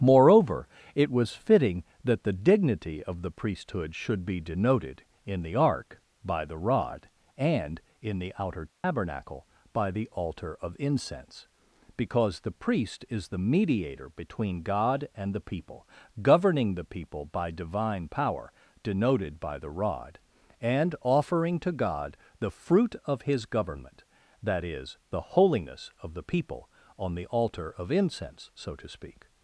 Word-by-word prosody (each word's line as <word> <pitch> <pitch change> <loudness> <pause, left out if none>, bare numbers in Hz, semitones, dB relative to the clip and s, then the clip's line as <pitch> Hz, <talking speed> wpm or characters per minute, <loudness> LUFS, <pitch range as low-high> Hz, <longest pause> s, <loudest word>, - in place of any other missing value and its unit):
Moreover 135 - +9 0.3
it 145 0 +4
was 120 -4 +1
fitting 100 - +5 0.2
that 120 -2 +2
the 105 - 0
dignity 105 - +3
of 85 -2 -8
the 95 - -5
priesthood 85 -3 -6
should 95 0 -3
be 90 -2 -3
denoted, 90 - 0 0.2
in 95 -3 -4
the 80 - -7
ark, - - +2 0.2
by - - -1
the 80 - -10
rod, - - 0 0.3
and, 80 +3 0 0.2
in 105 -3 -4
the 90 +1 -6
outer 90 -5 -5
tabernacle, 95 - -5 0.3
by 100 -2 0
the 110 +4 -4
altar 85 -3 -6
of 85 - -8
incense: 140 -2 -4 0.5
because 105 -9 +1
the - - -6
priest - - -2
is 105 -7 -5
the 95 - -7
mediator 105 - +1
between 90 -6 -6
God 120 - +1
and 100 -1 -5
the 105 - -6
people, - - -11 0.3
governing 145 - +6
the 90 -2 -7
people 75 -1 -10
by 85 +2 -4
Divine 95 +2 -4
power, - - -3 0.3
denoted 100 - 0
by 75 -4 -7
the - - -11
rod; 100 +8 -4 0.4
and 145 +8 +1
offering 165 +6 +3
to 180 - -2
God 140 -7 -3 0.2
the - - -3
fruit 210 +7 +3
of 140 -4 -3
His 135 -5 +1
government, 70 - -5 0.4
that 90 -1 -1
is, 75 -7 -8
the - - -7
holiness 165 - +4
of 80 - -11
the 90 - -10
people, 175 -2 -4 0.3
on 90 -2 -4
the 90 - -7
altar 115 -2 -2
of 90 +3 -8
incense, 185 -1 -1
so - - -10
to - - -17
speak. - - -17
105 Hz, 150 wpm, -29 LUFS, 85-135 Hz, 0.5 s, Moreover